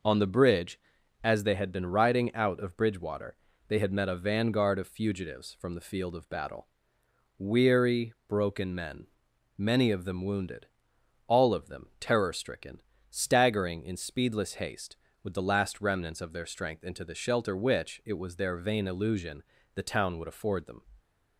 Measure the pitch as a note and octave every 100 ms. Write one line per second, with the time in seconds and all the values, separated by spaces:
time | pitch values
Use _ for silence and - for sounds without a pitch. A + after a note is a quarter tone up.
0 | G#2+ G#2+ G2 G#2+ C3+ F#2 F2+ - _ _
1 | _ _ A2+ A2 G2+ G2 G2 F#2 F2+ G2
2 | A#2 B2 A#2+ A2+ G#2+ F2 F#2+ - A2 F#2+
3 | D#2+ C#2+ - _ _ _ _ G#2+ G2+ G2
4 | F#2+ F2+ G2 A2 A#2 G#2 G2+ F#2+ F#2 -
5 | A2 F#2+ E2+ B1+ - - F2+ E2+ - F#2+
6 | F2+ E2+ - E2 C#2+ - _ _ _ _
7 | _ _ _ _ G2 A#2+ B2+ B2 B2 A#2+
8 | A2+ - _ G#2 G2+ G2 F#2 F2+ D#2+ C#2
9 | - _ _ _ _ - G#2 B2+ B2 G2
10 | F#2 F2+ F#2+ G2+ F#2 A1+ - _ _ _
11 | _ _ - A#2+ B2+ F2+ - C2+ - _
12 | - A#2 F#2 - - B1+ - - _ _
13 | _ - - B2+ B2+ G#2 F2+ E2 D2+ F2+
14 | - - B2 G#2+ F#2+ - F2 - - -
15 | _ _ - F#2 F#2 G2+ G2+ - G2+ F#2+
16 | E2+ E2 F2 E2+ E2+ - F2 D#2+ F2+ E2+
17 | E2+ E2 - A#2+ A2 F#2+ B2 G2+ D#2+ -
18 | - F#2 F2+ F2 F#2+ F2 F#2 G#2+ F#2+ F#2
19 | A2 G#2+ E2+ D2 _ _ _ - - G#2+
20 | F#2+ E2 D#2+ - G#2+ F#2+ D#2 A1+ - -
21 | _ _ _